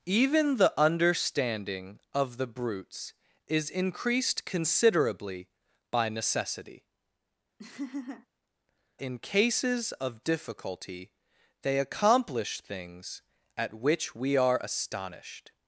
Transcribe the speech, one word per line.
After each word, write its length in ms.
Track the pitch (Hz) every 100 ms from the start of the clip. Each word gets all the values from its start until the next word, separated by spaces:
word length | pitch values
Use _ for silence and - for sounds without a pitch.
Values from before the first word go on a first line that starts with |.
| -
Even 500 | 202 269 311 294 247
the 160 | 180 -
understanding 1200 | 156 165 175 175 - - 123 107 101 95 92 107 _
of 260 | 143 135 120
the 100 | 127
brutes 640 | 117 120 98 - - - _ _ _ -
is 220 | 156 151
increased 760 | 185 185 180 240 247 - -
considerably 1000 | - 180 165 - 233 175 127 98 101 92 90 _ _ _ _
by 180 | 120 113
necessity, 760 | 110 - 113 104 - - - _ _ _ _ _ _ _ _ 208 - 269 269 247 220 _ _ _ _ _ _ _ -
in 180 | 135 123
cases 760 | - 196 233 - 254 247 226
of 320 | - 131 113
difficulty 880 | - 160 - 107 101 92 - 90 101 _ _ _ _ _
they 180 | 139 139
accomplish 800 | 139 - 208 254 240 123 104 -
things 600 | - 95 87 87 - - _ _ _ -
at 160 | 113
which 400 | 110 131 165 -
we 220 | 110 135
are 240 | 139 127 127
astonished. 920 | 107 - - 101 95 85 - - - _